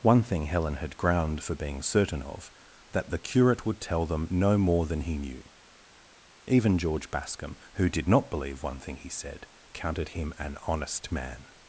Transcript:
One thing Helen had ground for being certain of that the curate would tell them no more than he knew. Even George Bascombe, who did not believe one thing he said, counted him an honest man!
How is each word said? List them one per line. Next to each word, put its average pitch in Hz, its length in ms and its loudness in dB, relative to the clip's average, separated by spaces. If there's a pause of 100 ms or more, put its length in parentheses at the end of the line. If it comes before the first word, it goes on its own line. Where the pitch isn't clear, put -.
One 117 220 8
thing 82 220 -2
Helen 78 300 0
had 71 220 -8
ground 82 460 2
for 82 140 -4
being 71 280 -6
certain 95 400 2
of - 280 -12 (400)
that - 200 -2
the - 80 -2
curate 123 460 4
would 107 160 -2
tell 82 240 -2
them 80 240 -2
no 98 300 4
more 85 280 4
than 78 160 -2
he 78 140 -4
knew. 65 280 -8 (1000)
Even 107 320 4
George 80 320 -2
Bascombe, 73 460 -8 (180)
who 92 140 2
did 78 200 0
not 117 220 4
believe 69 320 -6
one 67 160 -6
thing 71 180 -12
he - 120 -16
said, - 380 -12 (260)
counted 80 380 -4
him 78 280 -6
an 71 180 -6 (100)
honest - 440 -4
man! 65 360 -6 (220)